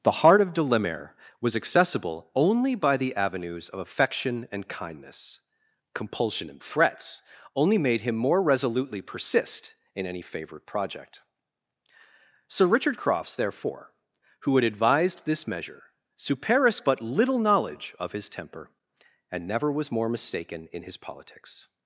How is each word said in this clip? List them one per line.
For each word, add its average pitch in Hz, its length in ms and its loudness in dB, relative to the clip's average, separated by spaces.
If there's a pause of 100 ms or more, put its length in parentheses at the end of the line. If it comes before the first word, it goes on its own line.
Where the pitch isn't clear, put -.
The - 180 2
heart 185 200 8
of 185 120 0
Delamere 107 600 0 (280)
was 117 140 0
accessible 101 760 0
only 233 400 4
by 147 240 2
the 127 180 -2
avenues 87 540 -4
of - 80 -10
affection 120 720 -2
and 101 160 -8
kindness; 76 760 -12 (520)
compulsion 107 560 -4
and 69 100 -20
threats - 640 -2 (340)
only 175 220 4
made 123 240 2
him 113 140 -2
more 135 260 2
resolutely 127 600 0
persist - 720 -2 (180)
in 95 140 -6
any 90 160 -8
favourite 78 420 -12
project. 92 560 -6 (1300)
Sir - 180 4
Richard 240 320 2
Crofts - 380 -2
therefore, - 580 -6 (460)
who 139 160 2
had 131 80 6
advised 117 600 2
this 156 200 -2
measure, - 380 -8 (340)
superis 240 640 0
but 135 160 2
little 165 380 0
knowledge 208 600 0
of 90 120 -6
his 104 160 -6
temper, - 440 -12 (580)
and 87 160 -6
never 117 260 0
was 147 200 -4
more 113 180 0
mistaken 85 640 -4
in 82 100 -8
his - 160 -12
politics. - 720 -14 (180)